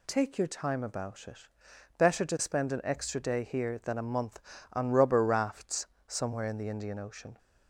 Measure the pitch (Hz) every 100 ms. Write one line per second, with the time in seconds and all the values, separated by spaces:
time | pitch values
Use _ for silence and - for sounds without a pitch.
0 | - 269 277 - 175 - 147 135 120 101
1 | 95 101 - - - _ - - - -
2 | 170 - 170 165 - 147 139 131 - 139
3 | - 135 127 120 117 131 120 117 - 117
4 | 117 123 117 - - - - - 123 127
5 | 135 123 113 113 107 - - - - _
6 | _ - 120 117 110 107 107 107 104 101
7 | 101 - 107 117 _ _